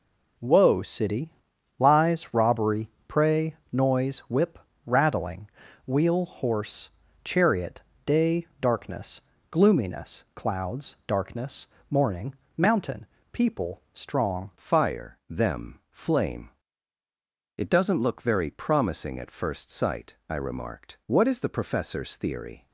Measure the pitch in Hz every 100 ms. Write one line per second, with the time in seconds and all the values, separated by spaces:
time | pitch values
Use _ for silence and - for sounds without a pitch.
0 | _ _ _ _ 120 170 180 95 95 -
1 | 107 107 160 _ _ _ _ _ 135 151
2 | 165 165 - 113 110 117 107 107 110 _
3 | - 151 156 156 160 - _ 123 135 127
4 | 135 135 - 120 170 - _ _ - 123
5 | 151 110 85 87 104 _ - - - 135
6 | 170 175 180 - 123 110 104 - - _
7 | _ _ - 180 175 95 87 - _ _
8 | - 151 165 170 165 _ 127 117 - 87
9 | - - _ _ _ 160 202 175 95 -
10 | - - _ - 117 95 92 127 - -
11 | - 101 95 120 131 - - _ _ 143
12 | 131 90 117 - _ - 190 226 - -
13 | - _ _ - 240 - 87 - _ -
14 | - 139 107 90 101 _ - 165 113 60
15 | 57 _ _ 82 107 65 58 - _ -
16 | - 151 85 60 58 _ _ _ _ _
17 | _ _ _ _ _ - 107 180 190 165
18 | 120 - 120 104 78 - - 151 104 78
19 | 76 64 60 - 82 - - - 80 60
20 | - _ - 78 67 64 58 57 - -
21 | - 135 240 247 - - - 107 - 76
22 | 65 - 85 64 58 58 _